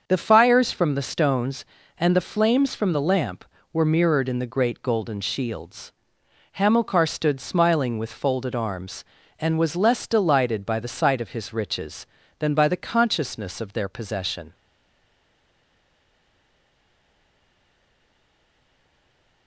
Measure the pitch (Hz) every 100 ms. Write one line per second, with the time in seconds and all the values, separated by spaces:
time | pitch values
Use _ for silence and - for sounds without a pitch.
0 | _ 180 - 220 247 240 247 - 160 139
1 | 135 - 147 131 123 135 - _ _ _
2 | 175 175 - 214 214 247 277 - 196 156
3 | 151 190 113 90 - _ _ 160 160 160
4 | 170 147 131 123 123 135 123 - - 113
5 | 110 104 98 - 120 87 85 - - _
6 | _ _ _ _ _ - 202 233 226 185
7 | 160 - 156 135 - 180 170 165 127 113
8 | 113 - 139 131 123 120 110 92 92 -
9 | - _ _ _ 160 160 160 170 214 247
10 | - 220 180 139 127 110 98 113 117 -
11 | 151 131 110 120 - 113 104 - 78 -
12 | - _ _ _ 151 147 151 - - 233
13 | 233 - 143 - 95 - 101 113 98 -
14 | 110 101 92 - 78 _ _ _ _ _
15 | _ _ _ _ _ _ _ _ _ _
16 | _ _ _ _ _ _ _ _ _ _
17 | _ _ _ _ _ _ _ _ _ _
18 | _ _ _ _ _ _ _ _ _ _
19 | _ _ _ _